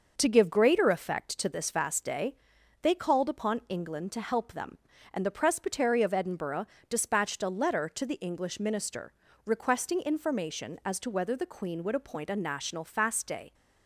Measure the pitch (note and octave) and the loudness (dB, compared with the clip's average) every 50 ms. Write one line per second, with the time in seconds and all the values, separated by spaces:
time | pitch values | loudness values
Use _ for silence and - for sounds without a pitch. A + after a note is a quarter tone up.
0 | _ _ _ - - B3 G#3+ A#3+ G#3 E3+ - G#3 A3 C4 E4+ G#4 F#4+ A#3 F3 - | _ _ _ 0 0 6 8 8 6 8 6 6 6 6 6 6 4 4 4 2
1 | - - D3+ - _ - - - - F3+ D3+ E3 D#3+ - - E3 D3 D3+ - - | -2 -4 -4 -4 _ -8 -8 -4 -4 -4 -4 -4 -6 -4 -2 -2 -2 -2 -4 -4
2 | _ - C3 C3+ F3 C4+ - _ _ _ _ _ _ _ _ _ - D#4 F4+ F4 | _ -4 -4 -2 -4 -4 -6 _ _ _ _ _ _ _ _ _ 0 0 2 2
3 | - - C#4 C4 C4+ C4+ - - - G#3 A3 A#3 - - F#3 F3 F3 E3 D#3+ D3+ | 2 2 2 2 2 0 -2 -2 -2 -2 -2 -2 -4 -4 -4 -4 -4 -4 -6 -6
4 | E3+ G3 - A3+ G#3 - B3 A#3 A3 - - D#3+ - - - _ _ _ _ - | -6 -6 -6 -8 -4 -2 -2 -2 -2 -4 -10 -10 -10 -10 -12 _ _ _ _ -20
5 | - - - G3 F#3 G3 - - - D#4+ E4 - - F#4+ - - C4+ A#3 A#3+ A#3+ | -20 -8 -6 -2 -2 -2 0 2 2 2 2 2 -6 -6 -2 0 2 4 4 4
6 | A3 F#3 G3+ F#3+ F3+ F#3 F3+ E3+ D#3+ C#3+ C#3+ D#3+ A3 _ - - _ _ A#3 A#3 | 4 2 2 0 0 -2 -4 -4 -4 -2 -2 -4 -4 _ -12 -20 _ _ -2 -2
7 | - _ A#3 G#3 G#3 - - - G#3 F#3 F#3 F#3+ C4+ F4 D4 E3+ D3 D#3+ _ - | 0 _ 2 2 2 0 -2 -4 -4 -4 0 0 0 0 2 0 -2 -2 _ -6
8 | C4+ A#3+ D4 - - F3+ F3 E3 F3+ F3 - - G#3 G#3+ A3 G3+ - - - - | -4 -4 -4 -4 -4 -6 -4 -4 -4 -6 -4 -4 -2 -2 -2 -2 -4 -6 -8 -8
9 | - - _ _ _ _ - _ _ G#3+ A3 A3 - - B3 B3 - - E4+ F#4 | -10 -10 _ _ _ _ -20 _ _ -2 -2 0 2 0 2 2 0 -2 -2 -2
10 | - D4 D#4 D#4 - D#4+ C#4+ G#3+ E3+ D#3+ - - B2+ A2+ - - _ G3 F#3 - | 0 0 -2 0 0 0 0 0 -2 -2 -6 -8 -8 -8 -10 -6 _ -4 -4 -2
11 | - B3+ G3+ F#3 F3+ F#3+ B3 C4 F4+ - - - G#3 F3 E3+ E3 E3+ G3 A3 C#4 | -4 -2 -2 0 0 0 -2 -4 -4 -8 -6 -6 -4 -4 -4 -2 -2 -2 -2 -2
12 | - - - D#3 D3+ - G3+ G#3 F3 D#3 C#3+ C#3+ - - - D#3+ D#3+ - - A3 | -4 -4 -8 -8 -4 -4 -2 -2 -2 -2 -4 -4 -6 -6 -6 -6 -8 -4 0 0
13 | G#3+ A3+ - - - - - - - D3+ _ _ _ _ _ _ _ | 0 2 0 -4 -4 -4 -8 -8 -8 -16 _ _ _ _ _ _ _